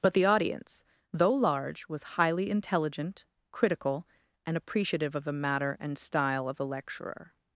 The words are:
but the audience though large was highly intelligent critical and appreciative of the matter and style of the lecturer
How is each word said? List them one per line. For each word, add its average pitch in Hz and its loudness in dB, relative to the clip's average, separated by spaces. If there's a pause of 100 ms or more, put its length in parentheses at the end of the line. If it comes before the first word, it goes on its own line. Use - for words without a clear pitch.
but 190 4
the 185 6
audience - 0 (300)
though 175 4
large 160 0
was 151 -6
highly 175 0
intelligent 165 -2 (260)
critical 160 0 (380)
and 165 -2
appreciative 160 -2
of 147 -4
the 147 -4
matter 143 -2
and 147 -6
style 135 0
of 135 -6
the 139 -2
lecturer - -10 (220)